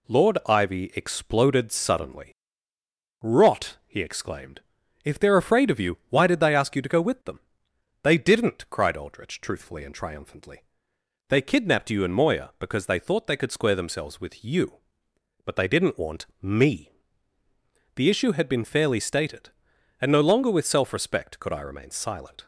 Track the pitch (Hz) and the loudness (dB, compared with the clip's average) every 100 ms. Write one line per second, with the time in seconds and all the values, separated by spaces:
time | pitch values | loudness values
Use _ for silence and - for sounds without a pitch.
0 | - 113 202 190 - 107 101 92 95 - | 2 4 4 2 2 2 2 -2 -6 -8
1 | - - - 110 135 131 113 - - 82 | -8 -10 -2 2 4 2 -2 -6 -2 -2
2 | 73 69 - _ _ _ _ _ _ _ | -2 -14 -18 _ _ _ _ _ _ _
3 | _ _ 113 127 208 - - - _ 104 | _ _ 0 6 6 4 -8 -16 _ -8
4 | 80 - - 73 65 67 _ _ _ _ | -6 -8 -10 -12 -14 -20 _ _ _ _
5 | 151 147 202 196 - 233 269 139 90 85 | -8 0 4 4 4 2 4 0 -2 -6
6 | _ 135 175 170 156 147 139 143 135 170 | _ 2 4 4 2 2 0 -4 0 0
7 | 175 262 - - _ _ _ _ _ _ | 0 -4 -10 -16 _ _ _ _ _ _
8 | 143 165 170 226 233 - - - 92 78 | 2 2 4 4 2 -4 -12 0 0 0
9 | 71 - - - - 92 - 82 71 - | -12 -16 -18 -12 -8 -8 -8 -14 -14 -12
10 | 90 76 69 - - 76 _ _ _ _ | -12 -12 -16 -20 -20 -20 _ _ _ _
11 | _ _ _ - - 285 208 110 - 104 | _ _ _ -2 2 -2 2 -2 0 -2
12 | 90 98 156 90 64 _ - 107 - 92 | 0 2 2 0 -6 _ -6 -6 -2 -4
13 | - 110 - 143 - - 110 95 85 - | -2 -4 -4 -6 -6 -2 0 0 -4 -8
14 | 76 - 90 - 107 175 131 _ _ _ | -12 -12 -14 -12 -6 -4 -4 _ _ _
15 | _ _ _ _ - - 95 147 180 - | _ _ _ _ -8 -4 0 2 0 -2
16 | 80 78 - _ 95 107 143 139 - _ | -8 -8 -16 _ -4 2 2 2 -12 _
17 | _ _ _ _ _ _ _ _ _ - | _ _ _ _ _ _ _ _ _ 0
18 | 135 208 254 160 151 123 110 147 156 113 | 0 2 0 0 -2 -2 0 0 0 0
19 | - 143 156 - - _ _ _ _ _ | -2 -4 -4 -10 -20 _ _ _ _ _
20 | 131 147 151 226 254 175 - 147 127 107 | 2 4 4 4 2 0 0 0 -2 -6
21 | - 87 - - - 78 71 69 65 - | -4 -6 -6 -12 -8 -8 -10 -14 -14 -10
22 | - 95 65 - | -8 -8 -12 -20